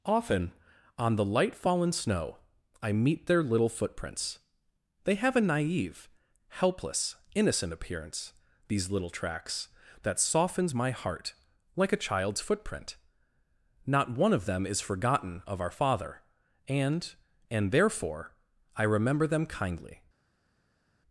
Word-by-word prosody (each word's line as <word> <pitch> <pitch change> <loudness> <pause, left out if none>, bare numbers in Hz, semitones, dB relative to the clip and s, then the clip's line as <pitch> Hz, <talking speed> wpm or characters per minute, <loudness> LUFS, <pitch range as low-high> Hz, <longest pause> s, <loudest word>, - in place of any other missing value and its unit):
Often, 200 - +1 0.4
on 115 -2 +2
the 105 -1 +2
light 100 +1 +3
fallen 175 -2 +2
snow, 110 - -2 0.4
I 105 - -1
meet 140 +10 +2
their 175 -1 +5
little 115 -4 +3
footprints. 115 0 -4 0.6
They 190 - +3
have 260 +5 +2
a 245 - +7
naive, 150 - 0 0.4
helpless, 185 0 0 0.2
innocent 205 - +3
appearance, 80 0 -8 0.3
these 100 -3 -1
little 95 -4 -2
tracks, - - -5 0.3
that - - -1
softens 175 0 +3
my 125 +1 0
heart 120 - -6 0.4
like 195 +2 +2
a 210 0 +1
child's 100 +1 0
footprint. 210 - -5 0.9
Not 135 -3 +2
one 195 +9 +5
of 185 - +2
them 95 -2 -1
is 100 -1 0
forgotten 95 -2 -1
of 100 -2 -6
our 90 0 -3
Father; - - -1 0.4
and 140 +5 0 0.4
and 105 -4 0
therefore - - +2 0.4
I 110 - +1
remember 125 +9 +3
them 160 0 +1
kindly. 90 - -7
120 Hz, 130 wpm, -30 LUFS, -, 0.9 s, a